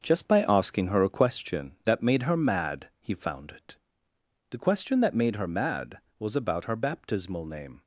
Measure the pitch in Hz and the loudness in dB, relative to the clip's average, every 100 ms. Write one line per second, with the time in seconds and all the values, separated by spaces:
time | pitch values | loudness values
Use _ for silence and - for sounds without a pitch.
0 | - 165 - 208 - 101 95 - 92 101 | 2 0 4 4 6 4 4 -2 2 4
1 | 95 - 123 - - 80 69 - - 113 | 2 4 2 2 -6 -6 -6 -4 0 2
2 | 117 131 127 170 139 95 78 69 - _ | 2 0 0 0 0 0 -4 -8 -12 _
3 | - 92 - 69 73 - - - _ _ | -8 -4 -4 -6 -16 -20 -20 -20 _ _
4 | _ _ _ _ _ 120 - 202 - 262 | _ _ _ _ _ -2 0 0 0 2
5 | 233 113 120 107 90 87 147 76 60 - | 2 2 0 0 -4 -2 -2 -4 -8 -14
6 | _ _ 107 135 104 85 98 113 135 165 | _ _ -4 -4 -2 -4 -4 -4 -4 -6
7 | - 101 90 87 80 78 69 65 | -6 -6 -4 -8 -8 -10 -12 -16